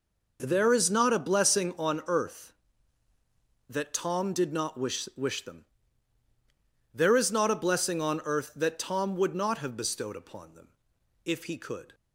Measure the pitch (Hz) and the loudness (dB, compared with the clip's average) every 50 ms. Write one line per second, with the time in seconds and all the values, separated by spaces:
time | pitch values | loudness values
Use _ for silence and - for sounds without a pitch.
0 | _ _ _ _ _ _ _ _ - 127 170 190 208 233 240 233 190 180 202 226 | _ _ _ _ _ _ _ _ -2 0 2 4 6 6 6 6 4 4 4 4
1 | 240 247 233 190 139 170 185 202 190 - - 202 185 175 175 - 160 156 151 156 | 4 4 4 2 2 2 2 4 4 4 4 2 0 -2 -4 -2 0 0 0 0
2 | - - 175 160 110 87 - - - - _ _ _ _ _ _ _ _ _ _ | 0 0 0 0 0 -2 -8 -16 -20 -20 _ _ _ _ _ _ _ _ _ _
3 | _ _ _ _ _ _ _ _ _ _ _ _ _ - 123 143 147 - - - | _ _ _ _ _ _ _ _ _ _ _ _ _ -6 -4 -4 -4 -4 -6 -4
4 | - 170 175 185 190 196 180 175 180 151 147 160 156 156 - 123 131 123 - - | -2 -2 -2 0 0 0 0 0 0 0 0 -2 -2 -2 -4 -4 -4 -4 -4 -6
5 | - - _ - 135 131 - - - - 85 82 - _ _ _ _ _ _ _ | -8 -10 _ -4 -4 -4 -4 -6 -10 -12 -18 -18 -20 _ _ _ _ _ _ _
6 | _ _ _ _ _ _ _ _ _ _ _ _ _ _ _ _ _ _ _ 117 | _ _ _ _ _ _ _ _ _ _ _ _ _ _ _ _ _ _ _ 2
7 | 160 185 233 262 220 - 208 220 214 220 220 165 165 180 180 175 - - 175 165 | 4 6 6 4 4 2 2 2 2 2 2 0 2 0 2 2 0 -2 -2 0
8 | 156 156 151 160 - 151 151 151 143 - - 143 156 165 160 - - - 185 190 | 0 0 -2 -2 -2 -2 -2 -2 -2 -4 -4 -2 -2 -2 -2 -4 -6 -4 -2 -2
9 | 196 196 190 175 190 180 151 180 202 214 226 156 143 135 117 110 113 - - - | -2 -2 0 0 0 0 0 -2 -2 -2 -2 -4 -6 -8 -6 -4 -4 -4 -4 -4
10 | 120 104 98 90 - - - 98 85 82 80 82 85 _ _ _ _ _ _ _ | -6 -8 -8 -12 -14 -16 -18 -18 -18 -18 -20 -20 -20 _ _ _ _ _ _ _
11 | _ _ _ _ _ 165 165 151 - - 165 131 - - 117 - - - - _ | _ _ _ _ _ -6 -6 -4 -4 -10 -10 -10 -8 -10 -10 -10 -10 -18 -20 _
12 | _ _ | _ _